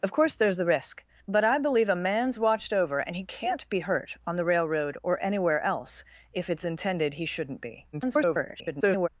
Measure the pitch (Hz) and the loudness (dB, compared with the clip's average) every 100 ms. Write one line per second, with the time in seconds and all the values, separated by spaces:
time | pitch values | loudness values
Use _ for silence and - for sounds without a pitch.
0 | 196 - 311 - 208 185 170 151 - - | 0 2 2 4 2 2 2 2 0 -6
1 | _ _ - 208 214 285 285 240 214 180 | _ _ 0 2 4 2 2 2 4 2
2 | 185 214 254 226 220 220 - 202 165 139 | 2 0 0 2 2 2 0 0 2 0
3 | - 175 190 - 359 - - 190 175 165 | -2 -6 -8 -6 -4 -4 -2 -4 0 -2
4 | - - - 175 170 175 160 156 147 143 | -2 -10 -4 -2 2 2 2 0 -2 -4
5 | 175 180 196 202 170 151 - 156 120 - | -2 0 0 0 2 2 0 -2 -4 -6
6 | - - _ 180 175 160 170 165 196 180 | -8 -20 _ -6 -2 -2 -2 -2 -2 0
7 | 151 147 165 - 139 131 117 - - 151 | -2 -2 -6 -4 -6 -8 -12 -14 -10 -6
8 | 254 294 180 151 135 - - 143 202 190 | 0 2 2 0 -2 -6 -8 0 2 2
9 | 170 _ | 0 _